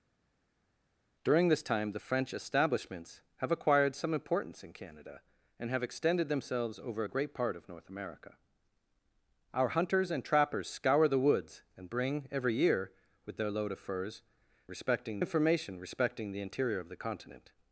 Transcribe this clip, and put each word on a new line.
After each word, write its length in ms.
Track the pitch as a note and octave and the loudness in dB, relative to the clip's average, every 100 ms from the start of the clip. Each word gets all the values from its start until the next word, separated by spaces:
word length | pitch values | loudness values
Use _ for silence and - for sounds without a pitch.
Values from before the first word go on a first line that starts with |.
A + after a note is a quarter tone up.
| _ _ _ _ _ _ _ _ _ _ _ _ | _ _ _ _ _ _ _ _ _ _ _ _
During 240 | - D#3 F3+ | 4 4 6
this 140 | D#3+ | 4
time, 300 | - A2 G#2+ | 2 0 0
the 80 | G2+ | -4
French 340 | - C3 C3 | -2 -2 0
establishments 880 | G#2 - C3+ D#3 A#2+ - F2+ E2 - _ _ | -6 0 2 4 2 -2 -12 -12 -20 _ _
have 140 | C3 | -4
acquired 440 | D#3+ - C#3+ C#3 C3+ | 0 4 4 4 0
some 180 | E3 | -4
importance 500 | D#3 - F3+ - - | -4 -2 -2 -2 -12
in 100 | F2 | -16
Canada, 480 | - F#2 D2+ D2 C#2+ _ _ _ _ | -14 -14 -14 -16 -16 _ _ _ _
and 100 | A#2+ | -4
have 100 | B2+ | -2
extended 460 | A#2+ - D#3+ F3+ D3+ | -4 0 2 2 2
themselves 500 | C#3+ - B2 A#2 A2 | -2 0 -2 -2 -4
over 260 | C3 G#2+ | -6 -4
a 60 | G#2 | -2
great 260 | C3+ D3 | -2 -4
part 220 | - A#2+ | -2 -2
of 140 | F2 - | -2 -10
North 200 | E2+ - | -16 -10
America. 480 | F#2+ F#2+ D2+ - - _ _ _ _ _ _ _ _ _ _ _ | -8 -8 -10 -18 -20 _ _ _ _ _ _ _ _ _ _ _
Our 160 | B2+ B2 | 0 2
hunters 420 | D#3+ F3 G3 F#3 | 2 2 0 0
and 140 | D3+ | -4
trappers 440 | - D3+ D3 G#2 F2 | 2 4 4 0 -6
scour 380 | - C3 C#3+ D3+ | -2 4 6 6
the 120 | C3 | 6
woods, 440 | C#3 A2+ E2 - _ - | 4 4 0 -18 _ -16
and 120 | F#2 | -6
bring, 380 | A#2+ C3 D3 B2+ | -2 -2 -2 -4
every 260 | C#3 B2 | -2 0
year, 360 | A#2 E3+ G#2+ F#2+ _ _ _ | 2 4 2 -2 _ _ _
with 120 | - G2 | -12 -4
their 140 | G#2+ | -2
load 200 | G#2 G#2 | -2 -4
of 80 | G2 | -6
furs, 440 | - F#2 G2 - _ _ _ _ - | -6 -4 -4 -10 _ _ _ _ -14
respecting 500 | F#2 - A#2+ - G#2 | -6 -2 -2 -2 -4
information 640 | - D#3+ D#3 E3 - F#2 | 0 2 4 2 -2 -10
respecting 500 | F2+ - B2 - G#2 | -10 0 0 0 -6
the 100 | G2 | -6
interior 380 | G2 - B2+ G2 | -6 -2 -2 -2
of 100 | E2+ | -6
the 80 | F2+ | -8
continent. 560 | A2+ A2 - C2 - _ _ | -6 -8 -12 -18 -20 _ _